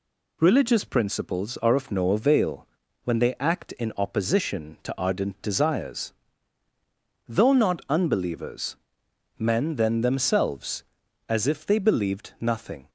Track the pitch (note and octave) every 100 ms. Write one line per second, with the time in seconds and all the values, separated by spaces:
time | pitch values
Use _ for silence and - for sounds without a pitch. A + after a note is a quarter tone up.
0 | _ _ _ _ E3 B3 B3 A#3 - B2+
1 | G2+ - G2 F2+ G#2+ - A#2 C3+ - G2
2 | F2+ G#2+ B2 D3 F2 C#2+ _ _ _ _
3 | - A2+ A#2+ - C#3+ F3+ - - A2+ -
4 | G2+ A2+ F#2+ F#3 - F#2 D2+ D2+ - -
5 | F#2 F#2 G2 - A2 G2 D#3 C3 C#2 -
6 | - _ _ _ _ _ _ _ _ _
7 | _ _ - A#2 B3 C4+ G3+ F3 - D#3+
8 | E3+ G#2 F2+ D#2 D2+ A1+ - - _ _
9 | _ _ _ _ A2 A2+ D3+ C3+ A2 A#2
10 | A#2+ C3+ - G3+ G2 C#2 - - _ _
11 | _ _ - A2+ A#2 D#3 - G#3+ G3 D3
12 | G2 G2 - _ A#2 A2+ - D2 C2